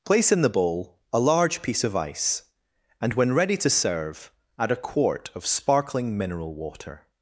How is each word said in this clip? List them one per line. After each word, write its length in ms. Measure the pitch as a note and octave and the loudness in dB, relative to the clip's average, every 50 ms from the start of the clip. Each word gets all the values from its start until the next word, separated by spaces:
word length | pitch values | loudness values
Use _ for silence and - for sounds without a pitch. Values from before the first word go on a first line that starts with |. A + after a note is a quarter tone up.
| _ | _
Place 280 | - G3 A#3 A3 - | 2 2 2 4 4
in 100 | A3 F3+ | 4 4
the 80 | D#3 | 4
bowl 540 | A#2+ G2 G2 F2+ E2+ E2 F2 F#2 - _ _ _ _ | 2 4 2 0 0 -2 -4 -8 -10 _ _ _ _
a 60 | - A#2+ | 0 2
large 420 | B2 C#3+ D#3+ E3 F3 D#3+ - - | 4 4 4 4 2 0 0 -4
piece 220 | - - A2 - | -4 -4 -2 -2
of 140 | - A2+ G2 | -2 0 0
ice, 480 | F#2 D#2 D2+ - - - - - - _ _ _ _ _ _ _ _ _ _ _ _ | -2 -4 -4 -6 -4 -4 -2 -4 -4 _ _ _ _ _ _ _ _ _ _ _ _
and 140 | - A2+ G#2+ | -2 0 2
when 180 | B2+ B2 B2 | 2 2 4
ready 240 | B2+ D3+ F#3 F#3+ G3+ | 4 2 2 2 0
to 120 | F#3+ - F3+ | 0 2 2
serve 640 | - - - G#2 F2 E2 D#2 D#2 D#2 - - - _ _ _ _ _ | 2 2 0 0 -2 -2 -4 -6 -10 -12 -18 -20 _ _ _ _ _
add 140 | - A#2 A2+ | -4 0 0
a 60 | B2 | 0
quart 540 | - - - - D3+ C3+ G2 C#2+ - - - _ | -2 -4 -2 0 2 2 2 2 -2 -8 -12 _
of 100 | F#2 - | -8 -6
sparkling 720 | - - - - - C#3 C#3+ C#3+ - - C3 B2 A#2 G#2+ | -4 -4 -2 2 2 2 2 2 -2 -4 -4 -4 -2 -2
mineral 380 | G2+ F#2+ F#2 F2 E2+ E2 D#2+ D#2 | -2 -2 -4 -4 -6 -8 -8 -8
water. 540 | D2+ D#2 D2+ - - - - C#2+ C#2+ _ _ _ _ | -8 -10 -10 -10 -12 -16 -16 -16 -16 _ _ _ _